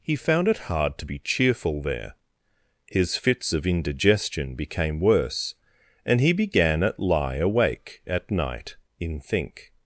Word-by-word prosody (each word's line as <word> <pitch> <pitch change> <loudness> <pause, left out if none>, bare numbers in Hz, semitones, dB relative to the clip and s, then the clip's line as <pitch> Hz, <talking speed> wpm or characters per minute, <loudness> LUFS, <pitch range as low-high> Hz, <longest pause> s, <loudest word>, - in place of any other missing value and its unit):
He 155 - -1
found 160 - +1
it 220 - +4
hard 75 -2 -1
to - - -9
be 70 - -8
cheerful 100 - +1
there. - - -6 0.7
His 90 -2 +1
fits 125 -7 +1
of 80 +2 -2
indigestion 80 -3 +1
became 80 +3 -4
worse, - - +2 0.5
and 120 0 +3
he 160 +5 +5
began 85 - +2
at - - 0
lie 70 -4 0
awake 110 +9 0
at - - -4
night 60 -1 -4 0.2
in 80 -3 -6
think. 70 - -5
85 Hz, 145 wpm, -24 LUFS, 75-120 Hz, 0.7 s, he